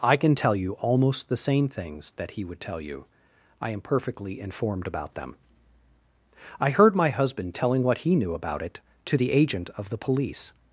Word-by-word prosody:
I 140 - +7
can 150 +1 +5
tell 110 -6 +2
you 95 0 -3
almost 130 +4 +1
the 125 - 0
same 140 +2 +2
things 75 - -6
that - - -8
he 105 - -7
would 90 -1 -12
tell 80 - -8
you. 75 -1 -11 0.6
I - - -3
am 105 -3 -6
perfectly 125 -8 -3
informed 100 -1 -5
about - - -7
them. - - -11 1.2
I 135 +2 +3
heard 205 +7 +8
my 165 -5 +4
husband 130 -10 -2
telling 125 +4 +1
what 125 -1 +2
he 170 +3 +2
knew 95 - 0
about 85 - -5
it - - -10 0.3
to - - +3
the 125 -2 0
agent 135 - +3
of 105 -1 -10
the 115 - -5
police. 130 +2 -2
125 Hz, 195 wpm, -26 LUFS, 100-140 Hz, 1.2 s, heard